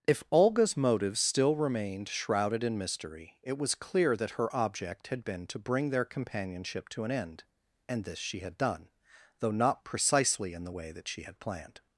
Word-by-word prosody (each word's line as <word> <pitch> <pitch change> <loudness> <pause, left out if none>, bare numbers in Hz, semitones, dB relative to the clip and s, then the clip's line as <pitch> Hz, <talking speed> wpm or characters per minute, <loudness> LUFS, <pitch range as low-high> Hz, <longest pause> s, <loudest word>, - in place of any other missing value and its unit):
If 150 - +4
Olga's 215 +6 +7
motives 110 -7 +2
still 135 +5 +5
remained 105 -9 -2
shrouded 105 +3 0
in 115 -2 0
mystery, 80 -4 -6
it 130 +1 -4
was 140 -4 +1
clear 175 -11 +2
that 110 -2 -3
her 115 -1 -2
object 100 -6 -3
had 130 -2 -5
been 90 -4 -7
to - - -7
bring 130 +6 0
their 125 -2 +1
companionship 100 -8 -7
to 115 - -6
an 110 - -3
end, 85 -12 -5 0.4
and 120 -4 -3
this - - -9
she - - -5
had - - -11
done, - - -2 0.5
though 115 - 0
not 110 +3 +2
precisely 120 -10 +3
in 85 0 -10
the 90 - -9
way 85 -3 -10
that - - -10
she - - -6
had - - -15
planned. - - -9
115 Hz, 190 wpm, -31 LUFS, 95-135 Hz, 0.5 s, Olga's